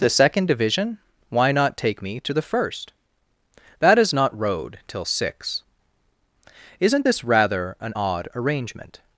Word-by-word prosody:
"The 120 - +4
Second 150 - +4
Division? 155 - 0 0.3
Why 125 +3 +3
not 140 -1 +1
take 110 -4 -2
me 100 +5 -8
to 140 - -4
the 155 - 0
First?" 230 +10 -4 0.9
"That 230 - +8
is 220 -5 +5
not 135 -4 +1
rowed 105 -2 -5
till - - -8
six." - - -3 1.2
"Isn't 280 +10 +3
this 245 - +1
rather 105 -6 +2
an 110 0 -8
odd 95 -5 -3
arrangement?" 125 -1 -5
130 Hz, 145 wpm, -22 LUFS, 110-155 Hz, 1.2 s, That